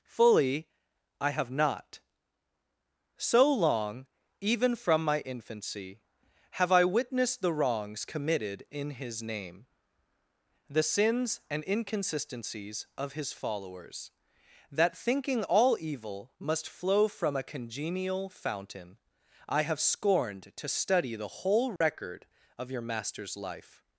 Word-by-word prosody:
"Fully, 155 Hz, -, +5 dB, 0.5 s
I 145 Hz, +1 st, +2 dB
have 130 Hz, -2 st, -2 dB
not. 150 Hz, +3 st, -1 dB, 1.2 s
So 265 Hz, +5 st, +6 dB
long, 130 Hz, -, +1 dB, 0.3 s
even 240 Hz, +4 st, +3 dB
from 160 Hz, -7 st, +3 dB
my 150 Hz, -1 st, +2 dB
infancy, 105 Hz, -5 st, -8 dB, 0.5 s
have 180 Hz, 0 st, +1 dB
I 180 Hz, -1 st, +8 dB
witnessed 250 Hz, +5 st, +1 dB
the 180 Hz, -2 st, +2 dB
wrongs 110 Hz, -8 st, -1 dB
committed 145 Hz, -10 st, -2 dB
in 145 Hz, 0 st, -5 dB
his 120 Hz, -4 st, -6 dB
name; 105 Hz, -2 st, -7 dB, 1.0 s
the 155 Hz, +2 st, +3 dB
sins 225 Hz, +8 st, +2 dB
and 150 Hz, +1 st, -2 dB
inconsistencies 150 Hz, -, -3 dB
of 140 Hz, 0 st, -5 dB
his 150 Hz, -2 st, -4 dB
followers; 95 Hz, -4 st, -7 dB, 0.6 s
that 165 Hz, +4 st, +3 dB
thinking 255 Hz, -2 st, 0 dB
all 235 Hz, +6 st, +5 dB
evil 120 Hz, -8 st, -8 dB
must 155 Hz, +1 st, -1 dB
flow 200 Hz, +3 st, +3 dB
from 150 Hz, -8 st, -2 dB
a 135 Hz, -, -2 dB
congenial 170 Hz, +9 st, -4 dB
fountain, 95 Hz, -, -8 dB, 0.5 s
I 150 Hz, +1 st, +2 dB
have 155 Hz, -1 st, -2 dB
scorned 120 Hz, -, +2 dB
to -, -, -7 dB
study 175 Hz, -12 st, +2 dB
the 105 Hz, -4 st, -8 dB
whole 220 Hz, +7 st, +3 dB
record 160 Hz, -, -2 dB, 0.3 s
of 125 Hz, +1 st, -7 dB
your 120 Hz, -2 st, -4 dB
Master's 110 Hz, -3 st, -4 dB
life. 100 Hz, -2 st, -10 dB
150 Hz, 120 wpm, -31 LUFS, -, 1.2 s, I